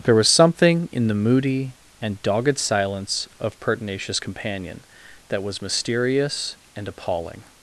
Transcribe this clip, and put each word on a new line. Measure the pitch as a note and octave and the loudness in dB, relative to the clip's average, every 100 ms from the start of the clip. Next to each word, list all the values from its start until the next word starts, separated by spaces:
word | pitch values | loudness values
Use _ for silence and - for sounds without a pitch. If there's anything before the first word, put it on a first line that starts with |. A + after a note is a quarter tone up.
There | - | 6
was | A2 G#2+ | 6 6
something | - E3 E3 F3 E3+ E3+ | 6 6 6 4 4 -2
in | - A2 | 0 0
the | |
moody | G#2 G#2+ C3 C3+ C3 C3+ - - - | 2 4 4 2 -4 -6 -10 -20 -8
and | A2 G2 | -6 -4
dogged | A2 G#2 C3 C3+ | 0 2 0 0
silence | - G#2 G2 G2 G2+ - - - | 0 0 0 -4 -6 -6 -8 -6
of | A2 - | -8 -4
pertinacious | - A2+ G#2 G2 - - | -4 -2 -4 -8 -6 -6
companion | - F#2+ A2 G2 F2 - - - - - - | -6 -8 -6 -6 -8 -14 -20 -20 -20 -20 -6
that | G#2 | -4
was | G2+ F#2+ | -4 -8
mysterious | G2 - - A#2 B2 C3+ C#3+ - - - - - | -6 -6 -2 0 0 0 -2 -4 -10 -12 -18 -12
and | G2+ | -12
appalling. | F#2 - F2 E2 G2+ - - | -8 -4 -4 -6 -14 -20 -20